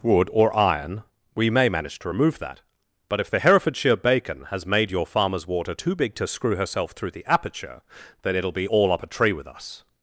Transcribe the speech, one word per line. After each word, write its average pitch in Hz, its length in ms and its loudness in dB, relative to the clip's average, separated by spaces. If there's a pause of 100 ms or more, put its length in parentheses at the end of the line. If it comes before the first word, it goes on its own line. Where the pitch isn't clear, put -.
Wood 98 280 4
or 110 240 4
iron, 90 480 2 (320)
we 113 140 2
may 123 200 4
manage 80 300 -6
to 92 100 -8
remove 127 320 0
that; 65 220 -12 (480)
but 104 100 -2
if 101 100 -4
the 104 100 0
Herefordshire 139 580 4
bacon 120 480 -2
has 92 200 -8
made 104 260 0
your 90 140 -2
farmer's 95 420 -2
water 87 280 -4
too 175 220 -4
big 131 200 -4
to 95 120 -4
screw 107 300 -4
herself 90 340 -4
through - 220 -10
the - 120 -16
aperture, 76 560 -4 (420)
then 95 120 -2
it'll 90 180 -2
be 92 140 -4
all 98 280 4
up 87 100 0
a - 40 -12
tree 110 260 0
with 73 140 -6
us. - 380 -18 (180)